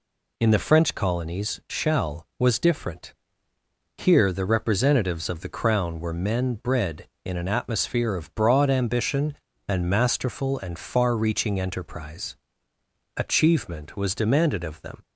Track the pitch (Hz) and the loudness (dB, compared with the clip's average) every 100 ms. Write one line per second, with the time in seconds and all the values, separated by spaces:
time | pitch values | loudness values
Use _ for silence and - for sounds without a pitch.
0 | _ _ _ _ 113 107 - 156 156 - | _ _ _ _ 4 4 4 4 4 0
1 | 95 87 82 90 104 - _ - 156 151 | -2 0 -2 -4 -6 -8 _ -4 0 0
2 | 80 76 - _ 127 117 170 156 - 85 | -2 -6 -14 _ 0 4 0 0 -6 -10
3 | - _ _ _ _ _ _ _ _ - | -18 _ _ _ _ _ _ _ _ -2
4 | - 160 98 90 95 110 - 98 131 143 | 4 6 4 2 0 0 2 2 4 2
5 | 92 82 - 85 85 - 117 107 87 82 | 2 -2 -4 -6 -6 -2 0 2 0 -2
6 | 82 85 98 117 127 113 123 131 92 80 | -4 -2 0 0 -2 -2 0 0 0 -4
7 | - _ - 90 90 113 - 110 - 120 | -14 _ -6 -4 -2 -2 -2 -4 -2 -2
8 | 117 92 78 - 110 131 139 131 120 120 | 0 -2 -6 2 4 4 4 2 2 0
9 | - 139 151 - _ _ - 95 87 101 | 0 -2 -2 -6 _ _ -4 0 2 2
10 | 123 - - - 135 135 87 - - 123 | 2 0 -4 -4 -4 -2 -4 -8 -2 0
11 | 123 117 110 104 110 98 92 92 85 82 | 2 2 0 0 -2 -2 -2 -4 -8 -10
12 | 76 78 - - _ _ _ _ _ _ | -12 -10 -12 -14 _ _ _ _ _ _
13 | _ - - - 156 165 - 78 76 - | _ -8 -4 2 4 2 -2 -10 -8 -4
14 | 98 - 107 139 165 98 85 78 90 - | -4 0 2 2 2 -2 -6 -8 -14 -14
15 | _ | _